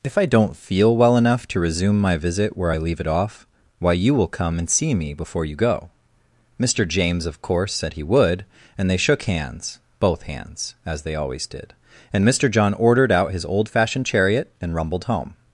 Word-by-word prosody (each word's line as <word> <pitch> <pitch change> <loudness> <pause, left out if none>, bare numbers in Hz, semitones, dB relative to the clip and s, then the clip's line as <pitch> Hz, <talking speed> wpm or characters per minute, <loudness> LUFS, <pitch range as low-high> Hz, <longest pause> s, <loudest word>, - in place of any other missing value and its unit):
If 140 +6 -7
I 205 - +5
don't 110 - +3
feel 105 +4 +3
well 120 0 +6
enough 120 -1 +3
to - - -2
resume 90 +5 +1
my 90 -4 +2
visit 90 +7 -2
where 90 -3 -1
I 80 - 0
leave 80 +1 -4
it - - -5
off, 90 +7 -2 0.3
why 90 0 +2
you 110 +12 +2
will - - +2
come 85 -2 -3
and 85 -1 -5
see 155 -2 +3
me 80 -8 -3
before 80 +3 -6
you 75 -1 -8
go.' - - 0 0.7
Mister 125 -2 +2
James, 85 -1 0
of 85 - -8
course, - - -2
said - - -4
he 75 - -10
would, 90 +6 +2 0.3
and 95 -2 -1
they 95 - +2
shook 135 +11 +2
hands, 80 - -5 0.2
both - - +1
hands, - - -9
as 80 -2 -6
they 80 0 -6
always 70 -4 -5
did, - - -15 0.4
and 100 -1 +2
Mister 125 +3 +4
John 105 -2 +3
ordered 120 +1 +5
out 90 +1 +3
his 90 -3 -5
old 105 +5 -1
fashioned 115 +3 0
chariot 95 0 +1
and 85 -2 -5
rumbled 80 +2 -4
home. - - -4
95 Hz, 210 wpm, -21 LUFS, 85-115 Hz, 0.7 s, well